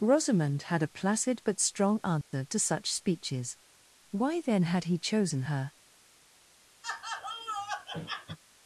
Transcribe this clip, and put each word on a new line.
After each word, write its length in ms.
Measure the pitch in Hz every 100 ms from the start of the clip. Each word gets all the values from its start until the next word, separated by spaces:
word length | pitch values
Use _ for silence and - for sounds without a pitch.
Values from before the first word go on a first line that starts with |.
Rosamond 600 | 214 294 311 196 147 143
had 180 | - 170
a 60 | 151
placid 560 | - 190 220 - 247
but 140 | - 196
strong 400 | - - 196 214
answer 400 | 190 160 - 139
to 120 | 135 214
such 340 | - 156 -
speeches. 640 | - - 165 - 131 123 - - - - - -
Why 320 | 202 262 339
then 220 | 285 208
had 220 | 165 180
he 120 | 170 175
chosen 460 | - 214 185 139
her? 320 | 131 143 135 - _ _ _ _ _ _ _ - - - 453 - 403 - 403 415 453 415 415 415 - - - - - 160 _ _